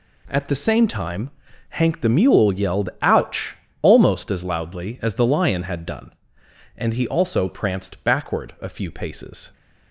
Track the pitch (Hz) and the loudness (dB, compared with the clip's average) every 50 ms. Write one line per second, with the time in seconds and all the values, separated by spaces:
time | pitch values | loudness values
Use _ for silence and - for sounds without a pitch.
0 | _ _ _ _ _ - - 143 139 - 143 - - - 220 233 233 - - 110 | _ _ _ _ _ -4 -4 -4 -2 0 -2 0 0 2 4 4 2 2 2 -4
1 | 85 85 87 92 113 139 - - _ - - - - - - - 165 165 160 - | -4 -4 -4 -6 -6 -8 -10 -20 _ -20 -20 -20 -20 -16 -2 0 0 0 0 0
2 | - 113 113 151 226 277 247 135 110 104 95 95 101 92 90 101 101 92 - - | 0 2 4 4 4 6 6 6 4 4 2 0 -2 0 0 -2 -2 -4 -4 -2
3 | - 165 214 190 - - - - - - - _ _ _ _ _ - 165 220 254 | 2 4 4 4 2 0 -8 -10 -10 -10 -14 _ _ _ _ _ 4 6 6 8
4 | 190 110 95 - - - 101 87 90 90 87 82 82 82 92 90 90 101 120 - | 6 4 2 0 -2 -4 -4 -4 -2 -2 -2 -2 -4 -6 -8 -8 -8 -8 -8 -4
5 | - 113 - - 120 120 139 170 185 143 95 90 90 - 90 85 82 - 76 - | -4 -4 0 2 2 2 2 2 2 0 0 -2 -2 -4 -6 -6 -6 -8 -10 -10
6 | - - _ _ _ _ _ _ _ _ _ _ - - _ - 117 113 113 120 | -12 -20 _ _ _ _ _ _ _ _ _ _ -20 -20 _ -4 -4 -2 0 -2
7 | 127 - 127 156 185 - - 104 92 92 - - - 98 92 95 - - - - | -2 0 0 0 0 2 2 0 0 0 -4 -4 -2 -2 -2 -4 -6 -10 -14 -6
8 | _ 117 127 147 - - 107 80 65 - - _ - 95 - - 101 85 - - | _ -2 -2 -2 -2 -4 -6 -6 -6 -10 -14 _ -12 -12 -8 -6 -8 -8 -6 -6
9 | 90 80 - - - - - - - - _ _ _ _ _ _ _ _ | -8 -8 -8 -10 -12 -12 -12 -12 -14 -14 _ _ _ _ _ _ _ _